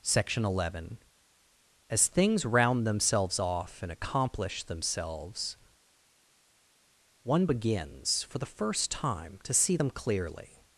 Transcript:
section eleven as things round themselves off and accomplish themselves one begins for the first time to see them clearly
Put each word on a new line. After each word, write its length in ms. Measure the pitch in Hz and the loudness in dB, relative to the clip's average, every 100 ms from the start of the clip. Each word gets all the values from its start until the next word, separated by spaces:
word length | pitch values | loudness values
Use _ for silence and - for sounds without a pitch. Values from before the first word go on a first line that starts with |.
section 400 | - 113 101 - | 2 0 2 0
eleven 540 | 107 92 85 90 82 113 _ _ _ _ _ _ _ _ _ | 0 0 -2 -4 -12 -14 _ _ _ _ _ _ _ _ _
as 200 | 110 - | 2 4
things 360 | - 196 220 | 4 4 2
round 440 | 117 120 120 123 110 | 4 4 6 4 2
themselves 520 | 104 - 107 95 - | 2 2 2 2 0
off 440 | 90 87 90 - | -2 -2 -6 -10
and 80 | 92 | -10
accomplish 720 | 82 - 135 127 - 95 - | -8 -2 0 0 -2 -6 -6
themselves 960 | - 85 - - 82 78 - 117 - - - _ _ _ _ _ _ _ _ _ _ _ _ _ _ _ | -8 -4 -2 -2 -4 -6 -8 -8 -8 -10 -20 _ _ _ _ _ _ _ _ _ _ _ _ _ _ _
one 240 | 117 156 | 0 2
begins 800 | 185 123 110 104 73 65 - - | 4 2 2 0 -2 -8 -4 -2
for 160 | - 131 | -4 -8
the 60 | - | -8
first 440 | - 214 - - | -4 -4 -2 -4
time 480 | - 147 90 80 98 | -2 -2 -2 -8 -14
to 100 | - | 0
see 240 | 127 - | 2 2
them 160 | 175 139 | 2 0
clearly 720 | - - 101 85 - - - _ | -2 -2 0 -2 -8 -16 -20 _